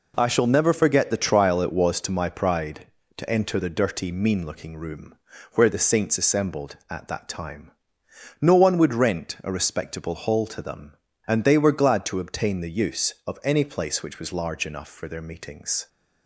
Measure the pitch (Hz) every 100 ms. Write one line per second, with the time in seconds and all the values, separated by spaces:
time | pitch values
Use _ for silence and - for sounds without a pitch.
0 | _ - 120 - 120 135 160 156 156 139
1 | - 110 - 104 95 90 90 90 87 87
2 | - 92 87 - 95 85 78 73 - _
3 | _ - - 113 104 98 87 80 98 -
4 | 90 90 110 101 80 - 80 80 80 76
5 | 73 _ _ - - - 113 98 - 110
6 | 98 - - 101 95 78 71 - _ 82
7 | - 78 - - 80 73 69 _ _ _
8 | _ - - _ 156 180 190 180 156 117
9 | 123 85 71 - 92 92 - - - -
10 | 85 82 - 110 107 - - - 73 _
11 | _ _ - 113 123 151 151 139 139 107
12 | - 92 87 - 107 92 85 85 92 -
13 | - - - - 135 151 143 - 80 -
14 | 76 - 80 90 82 78 80 76 71 -
15 | 80 80 82 80 - 73 - - - _
16 | _ _